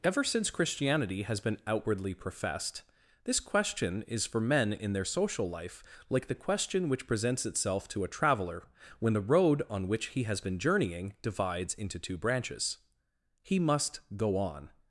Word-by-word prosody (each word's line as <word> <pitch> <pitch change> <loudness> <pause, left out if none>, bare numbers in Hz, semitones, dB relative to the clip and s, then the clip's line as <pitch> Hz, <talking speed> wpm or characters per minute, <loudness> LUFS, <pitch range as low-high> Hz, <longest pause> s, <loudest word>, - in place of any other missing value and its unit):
Ever 185 +11 +4
since 230 -7 +2
Christianity 140 - +1
has 105 0 -2
been 105 -1 -2
outwardly 105 -3 -1
professed, - - -4 0.4
this 250 +1 +4
question 205 - 0
is 115 -2 -1
for 115 - -1
men 115 -3 +4
in 105 -1 -4
their 95 -1 -1
social 190 - 0
life 85 0 -10 0.3
like 130 -1 +1
the 130 - -2
question 190 +1 0
which 130 - -1
presents 120 +2 +1
itself 95 -2 0
to - - -3
a - - -2
traveler - - +1 0.3
when 115 0 +3
the 105 - +2
road 155 - +6
on 100 -3 -3
which 110 +2 0
he 130 - -2
has 105 -3 -2
been 95 -1 -3
journeying 90 +2 +1
divides 90 -4 -2
into 95 -4 -7
two 90 +2 -6
branches. 120 +6 -1 0.6
He 190 - +1
must 150 -2 +2 0.2
go 100 -3 +1
on 75 -7 -4
110 Hz, 170 wpm, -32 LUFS, 95-145 Hz, 0.6 s, road